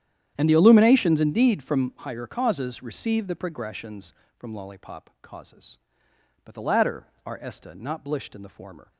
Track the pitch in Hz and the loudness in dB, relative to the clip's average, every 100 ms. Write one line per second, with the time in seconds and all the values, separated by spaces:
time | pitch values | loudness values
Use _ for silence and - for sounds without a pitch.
0 | _ _ _ - 156 156 202 220 226 254 | _ _ _ -2 4 8 10 10 8 6
1 | 170 151 151 175 254 175 - 139 127 - | 4 2 2 2 2 0 -2 -2 -2 -6
2 | - 117 120 - 254 147 127 123 123 - | -10 -10 -8 -2 -2 -2 -6 -8 -14 -8
3 | 226 226 196 170 180 147 107 110 110 104 | -4 -2 -4 -8 -8 -8 -10 -10 -12 -14
4 | - _ _ _ 120 107 98 98 - 82 | -16 _ _ _ -12 -10 -12 -16 -16 -16
5 | _ _ - 92 78 104 - - _ _ | _ _ -18 -18 -18 -20 -20 -20 _ _
6 | _ _ _ _ - 110 120 214 170 73 | _ _ _ _ -18 -10 -2 0 0 -4
7 | _ _ - 117 131 - 90 90 120 160 | _ _ -14 -12 -12 -14 -18 -14 -12 -10
8 | 139 143 - 101 98 - 98 82 - | -8 -8 -8 -16 -18 -18 -18 -18 -20